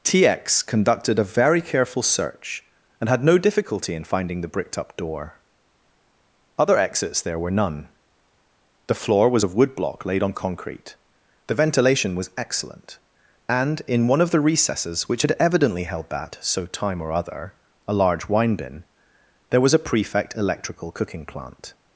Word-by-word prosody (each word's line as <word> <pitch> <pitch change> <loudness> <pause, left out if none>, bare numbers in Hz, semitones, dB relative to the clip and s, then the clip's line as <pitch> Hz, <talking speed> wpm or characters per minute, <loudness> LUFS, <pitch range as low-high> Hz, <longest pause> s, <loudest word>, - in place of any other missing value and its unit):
T 185 -1 +6
X - - +3
conducted 115 0 +1
a - - +4
very 120 - +3
careful 125 -5 -1
search - - -1 0.4
and 115 - -3
had 130 +1 +2
no 165 +4 +7
difficulty 190 - -1
in 80 - -9
finding 90 +1 -4
the 85 - -6
bricked 80 - -6
up - - -8
door. 80 -2 -9 1.2
Other - - +4
exits - - 0
there 85 -1 -5
were 85 +1 -4
none. 95 -8 -2 1.0
The - - +1
floor 100 +4 +3
was 115 -4 +3
of 95 -2 -2
wood 135 +3 +3
block - - -5
laid 95 +1 -1
on 100 0 -1
concrete, 95 -3 -9 0.5
the - - -2
ventilation 130 -9 +3
was 95 0 -6
excellent - - -6 0.5
and 130 +6 0
in 120 -2 +2
one 135 +6 +4
of 175 - +3
the 170 - +3
recesses 145 - +1
which 120 - 0
had 150 - +2
evidently 145 - +2
held 80 -2 -8
that - - -8
so 95 -2 -1
time 95 -1 -5
or 80 0 -6
other, 85 0 -6 0.3
a 105 - -3
large 90 -4 +1
wine 110 0 +2
bin, 70 +4 -12 0.7
there 125 - +5
was 135 +3 +5
a 160 - +7
prefect 105 -8 -2
electrical 95 -5 -5
cooking - - -7
plant. - - -14
105 Hz, 165 wpm, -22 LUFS, 90-135 Hz, 1.2 s, no